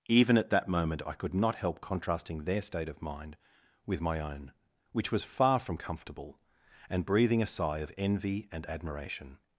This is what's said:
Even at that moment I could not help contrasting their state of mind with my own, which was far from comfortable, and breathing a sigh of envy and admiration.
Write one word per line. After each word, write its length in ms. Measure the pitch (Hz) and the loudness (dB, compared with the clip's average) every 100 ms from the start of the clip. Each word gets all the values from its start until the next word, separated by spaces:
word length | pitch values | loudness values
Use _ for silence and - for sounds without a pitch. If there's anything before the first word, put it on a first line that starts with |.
| - | 6
Even 300 | 117 120 117 | 6 8 6
at 120 | - | 6
that 180 | 98 - | 2 4
moment 340 | 87 82 78 | 2 2 -2
I 80 | 76 | -6
could 200 | 76 90 | -6 -2
not 220 | 92 110 | 2 0
help 260 | - 95 78 | 0 -2 -2
contrasting 640 | - 92 - 85 - 80 | -4 -4 0 -2 -2 -6
their 160 | 78 101 | -2 -2
state 280 | - 85 78 | -2 -4 -6
of 120 | 73 | -6
mind 360 | 78 73 76 76 _ _ _ _ | -8 -8 -12 -16 _ _ _ _
with 160 | - 85 | -4 -2
my 180 | 82 80 | 0 -2
own, 340 | 76 71 67 _ _ _ _ | -4 -8 -12 _ _ _ _
which 200 | 117 - | -4 0
was 120 | 104 | -2
far 360 | - - 131 131 | -2 2 4 4
from 180 | - 85 | 0 -6
comfortable, 640 | - 82 - 73 73 - _ _ _ - - | -6 -8 -8 -12 -14 -16 _ _ _ -20 -4
and 180 | 92 90 | -2 2
breathing 360 | 101 117 113 | 4 4 4
a 40 | 107 | 2
sigh 340 | - 80 78 | 0 0 -2
of 120 | 76 - | -6 -2
envy 520 | 98 101 98 98 - | 0 0 0 -4 -4
and 160 | 82 78 | -10 -6
admiration. 720 | 78 80 73 69 - 67 67 _ | -6 -6 -6 -8 -10 -12 -18 _